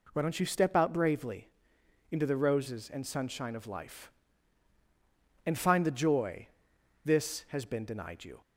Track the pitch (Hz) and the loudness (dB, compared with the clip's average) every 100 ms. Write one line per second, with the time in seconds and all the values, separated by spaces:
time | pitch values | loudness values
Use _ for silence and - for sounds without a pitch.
0 | - 151 151 - 185 - 190 180 165 165 | -4 -2 -2 0 -2 4 4 6 4 4
1 | 165 147 123 98 - _ _ _ _ _ | 2 2 -4 -10 -12 _ _ _ _ _
2 | _ 160 143 139 143 143 131 117 - 135 | _ -2 0 2 4 4 0 -8 -8 -8
3 | 131 147 131 - 123 113 110 95 - - | -6 -4 -4 -6 -8 -8 -8 -8 -10 -16
4 | - _ _ _ _ _ _ _ _ _ | -20 _ _ _ _ _ _ _ _ _
5 | _ _ _ _ - 160 185 180 165 127 | _ _ _ _ -4 0 4 4 2 2
6 | 156 139 104 - - _ _ _ _ _ | 2 2 0 -8 -16 _ _ _ _ _
7 | 143 151 - - - 143 117 117 107 107 | 2 2 2 -10 -6 -6 -4 -6 -4 -8
8 | 85 85 90 62 _ | -8 -12 -14 -16 _